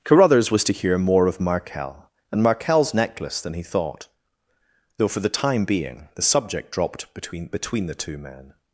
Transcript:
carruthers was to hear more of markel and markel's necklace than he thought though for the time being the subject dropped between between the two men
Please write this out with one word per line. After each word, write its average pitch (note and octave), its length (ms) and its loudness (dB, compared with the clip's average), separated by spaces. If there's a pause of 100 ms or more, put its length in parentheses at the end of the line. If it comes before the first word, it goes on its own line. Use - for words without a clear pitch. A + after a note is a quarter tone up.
carruthers D3+ 460 6
was G#2+ 140 2
to G2+ 100 0
hear F#2 240 0
more F#2 300 4
of F2+ 120 -2
markel D#2+ 680 -4 (220)
and G#2 100 0
markel's C#3 520 2
necklace A2 460 -4
than E2 140 -10
he E2+ 80 -8
thought E2+ 460 -6 (880)
though A2 100 2
for - 120 -4
the G2+ 100 -2
time B2+ 340 -2
being D2+ 520 -4
the - 80 -6
subject G#2 500 -2
dropped - 420 -4
between E2+ 340 -10
between - 400 -4
the D2 80 -8
two D2+ 220 -10
men C2+ 360 -16 (200)